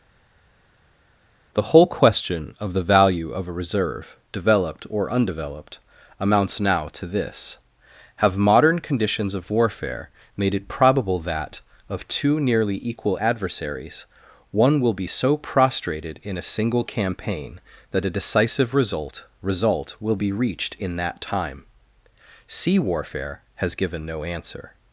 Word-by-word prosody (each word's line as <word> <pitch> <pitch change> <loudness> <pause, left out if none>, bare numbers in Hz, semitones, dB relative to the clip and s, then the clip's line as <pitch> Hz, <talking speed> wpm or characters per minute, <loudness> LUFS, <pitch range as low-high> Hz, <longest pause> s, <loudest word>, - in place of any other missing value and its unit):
The 105 - 0
whole 165 +2 +10
question 90 - +2
of 105 -3 -6
the 95 -1 0
value 95 -3 +5
of 95 -1 -6
a 90 - -8
reserve, 85 0 -4 0.2
developed 95 -8 +1
or 105 -3 -3
undeveloped, 80 - -3 0.4
amounts 100 0 +2
now 95 -7 +1
to - - -9
this: - - -4 0.6
Have 100 0 +3
modern 160 +10 +6
conditions 110 - -1
of 90 0 -8
warfare 115 0 -1 0.3
made 100 0 0
it 100 0 -4
probable 130 -9 +3
that, 80 -2 -6 0.3
of - - -7
two 150 +2 +2
nearly 110 -7 +1
equal 115 -4 -3
adversaries, 110 -5 -3 0.5
one 130 +8 +5
will 120 -3 +2
be 95 -2 -6
so 135 +10 +2
prostrated 130 - 0
in 100 -3 -7
a 85 - -3
single 115 +2 +1
campaign 95 -5 -5 0.3
that - - 0
a - - -1
decisive 120 +4 +2
result 120 - -1 0.2
result 95 -1 -1
will 110 0 -1
be 100 0 -2
reached 120 +5 -2
in 90 -4 -6
that 85 -1 -4
time? - - -5 0.8
Sea 185 +4 +5
warfare - - -4
has - - -2
given 85 -4 -4
no 80 -1 -7
answer. 85 -1 -7
100 Hz, 135 wpm, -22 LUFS, 90-115 Hz, 0.8 s, whole